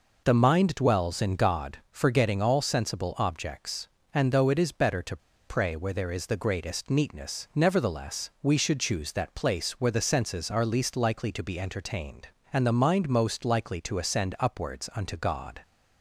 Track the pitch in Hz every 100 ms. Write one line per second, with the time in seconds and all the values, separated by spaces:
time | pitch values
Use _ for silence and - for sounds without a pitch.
0 | _ _ - 120 127 170 190 - 127 104
1 | 87 - 104 92 104 85 71 - _ -
2 | 139 120 110 98 107 139 - 131 107 95
3 | 90 - 101 80 80 69 - - - _
4 | _ 151 131 135 131 143 170 - 123 92
5 | - - _ _ _ - 92 80 95 95
6 | 90 90 - 104 113 92 82 - - 135
7 | 151 73 69 - - 147 170 180 113 76
8 | 69 - - _ 139 147 - 143 - 92
9 | 76 - 87 - 139 90 - - 123 110
10 | - 139 110 90 - 110 117 120 127 127
11 | 113 110 110 95 90 87 92 101 - 98
12 | 71 58 - _ _ 139 123 117 139 190
13 | 156 123 113 - 117 113 - 90 - 98
14 | - 117 95 - 127 - 78 67 - -
15 | 95 82 95 71 65 - - _ _ _